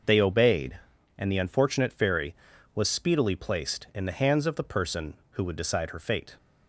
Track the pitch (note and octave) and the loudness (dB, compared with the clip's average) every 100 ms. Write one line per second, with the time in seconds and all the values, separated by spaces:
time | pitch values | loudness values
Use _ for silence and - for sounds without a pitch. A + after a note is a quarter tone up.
0 | - G#2+ G2 G#2 A#2+ F2 B1+ - - _ | 4 6 6 6 4 4 -4 -12 -20 _
1 | _ - G2+ F#2+ F#2 - C#3 - B2+ - | _ -6 -2 0 0 0 0 0 -2 0
2 | G#2 E2+ D2 - - - _ - G#2 - | 0 0 -4 -12 -20 -20 _ -4 -2 -2
3 | E3+ E3 A2 F2+ - F#2 C#2+ - - G#2 | 0 0 0 -2 -4 -4 -4 -10 -10 -6
4 | F#2+ - C3+ D3 D3+ D3 - G2+ F2 E2+ | -6 0 2 2 0 -6 -4 -2 -2 -4
5 | D#2 - _ - F2+ E2 E2 F#2 D#2+ E2 | -8 -12 _ -6 -4 -4 -4 -2 -4 -8
6 | - G#2+ - - _ _ | -4 -4 -6 -20 _ _